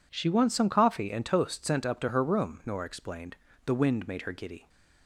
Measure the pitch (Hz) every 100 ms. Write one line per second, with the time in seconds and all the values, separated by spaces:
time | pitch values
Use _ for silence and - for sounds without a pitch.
0 | _ - 165 208 254 - 214 208 226 -
1 | 98 107 113 185 - - - 147 123 120
2 | 123 127 131 208 101 78 - 98 87 -
3 | - 85 87 - _ _ - 127 139 117
4 | 95 92 - 90 92 85 _ _ _ _